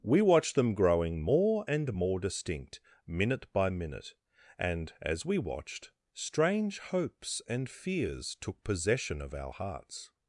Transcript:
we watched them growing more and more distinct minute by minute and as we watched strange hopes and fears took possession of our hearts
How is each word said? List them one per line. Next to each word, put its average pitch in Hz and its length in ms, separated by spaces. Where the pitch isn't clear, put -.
we 147 180
watched 175 340
them 123 180
growing 85 480
more 185 460
and 147 260
more 92 280
distinct 87 640
minute 101 440
by 95 200
minute 82 420
and 85 420
as 82 240
we 190 140
watched 73 520
strange 196 680
hopes - 720
and 123 220
fears 101 720
took - 240
possession 95 580
of 69 120
our 67 180
hearts - 580